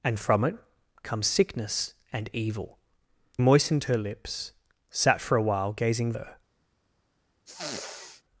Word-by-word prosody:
And 115 -5 0
from - - +3
it - - +1 0.5
comes 110 -3 -1
sickness 115 - +1 0.2
and 110 - -5
evil," 110 -4 -5 0.6
Moistened 140 +3 +6
her 125 -3 +1
lips; 105 -2 -6 0.4
sat - - +4
for - - +2
a 110 - +2
while 100 -1 0
gazing 115 +1 0
her. 115 - -8
110 Hz, 115 wpm, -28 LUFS, 105-125 Hz, 0.6 s, Moistened